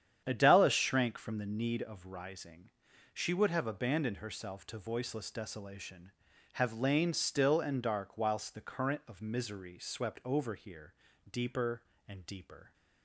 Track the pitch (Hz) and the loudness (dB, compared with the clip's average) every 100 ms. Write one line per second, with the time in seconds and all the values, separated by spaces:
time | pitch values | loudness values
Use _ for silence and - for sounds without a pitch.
0 | _ _ - 113 139 180 165 - - 131 | _ _ -8 6 10 10 8 4 2 2
1 | 120 - - 110 104 107 117 117 113 101 | 2 -2 -6 -4 -2 -2 0 -2 -4 -8
2 | 92 92 92 98 85 82 95 _ _ - | -10 -10 -10 -12 -16 -18 -20 _ _ -20
3 | - - - 175 202 170 120 101 123 151 | -16 -4 -2 2 4 2 -2 0 0 2
4 | 135 95 107 - 107 98 - 110 110 117 | 0 -2 -8 -8 -8 -8 -10 -10 -4 -4
5 | 123 113 - - 107 113 101 98 - 92 | -4 -8 -8 -8 -6 -8 -10 -10 -12 -14
6 | 90 _ _ _ _ - 123 110 131 147 | -20 _ _ _ _ 0 0 2 2 4
7 | 170 156 - 143 135 160 147 135 113 107 | 2 0 -2 4 4 4 2 0 0 0
8 | 98 - 110 107 - - - - 131 147 | -4 -2 0 0 -4 -12 -12 -2 -2 -2
9 | - 95 107 120 113 101 90 90 - - | -8 -10 -4 -4 -4 -8 -10 -12 -12 -4
10 | 117 - 131 143 127 98 104 82 76 _ | -6 -4 -2 -2 -2 -8 -10 -16 -16 _
11 | _ _ - 123 120 127 120 120 _ _ | _ _ -10 -4 -4 -2 -2 -4 _ _
12 | - 98 90 95 - 76 - _ _ _ | -16 -14 -12 -12 -14 -20 -20 _ _ _